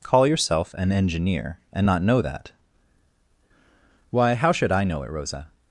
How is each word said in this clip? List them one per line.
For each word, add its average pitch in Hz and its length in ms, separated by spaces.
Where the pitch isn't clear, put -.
Call 131 220
yourself 135 500
an 92 180
Engineer, 85 680
and 98 140
not 90 180
know 113 200
that?" - 300
"Why, 120 240
how 160 180
should 120 200
I 98 120
know 80 180
it, 62 80
Rosa?" 73 380